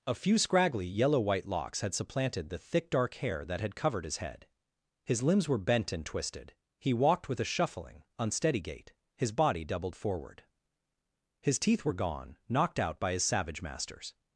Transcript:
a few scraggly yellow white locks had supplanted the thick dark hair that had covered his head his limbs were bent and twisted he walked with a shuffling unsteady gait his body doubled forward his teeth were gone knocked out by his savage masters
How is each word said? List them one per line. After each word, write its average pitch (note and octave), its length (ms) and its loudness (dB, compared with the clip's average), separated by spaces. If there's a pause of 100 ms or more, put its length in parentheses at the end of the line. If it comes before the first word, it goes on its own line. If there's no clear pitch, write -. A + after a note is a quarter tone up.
a B2 80 0
few G#3 240 4
scraggly D3+ 480 4
yellow B2 320 4
white G2+ 260 2
locks E2 360 -2
had G2+ 120 -2
supplanted A#2+ 560 -4
the E2+ 80 -6
thick - 320 -2
dark B2+ 260 2
hair E2+ 300 -4
that F2 160 -4
had G#2+ 140 -4
covered A2+ 280 0
his D#2+ 140 -6
head C2+ 300 -10 (560)
his A#2 180 0
limbs E3 280 4
were B2+ 80 2
bent A2 340 0
and D#2+ 140 -4
twisted - 480 -8 (260)
he C3+ 140 0
walked C#3+ 360 2
with B2 120 -4
a A2 40 0
shuffling E2 580 -4 (160)
unsteady A#2 420 0
gait D#2 320 -10 (240)
his A2 160 -2
body A2+ 320 2
doubled F2+ 320 -4
forward D#2+ 460 -6 (1000)
his C#3 180 0
teeth A3 240 2
were G#2+ 120 0
gone D2+ 420 -4 (100)
knocked C#3 320 0
out F2 200 0
by F#2 140 0
his F2+ 120 0
savage E2 380 -2
masters - 500 -10 (240)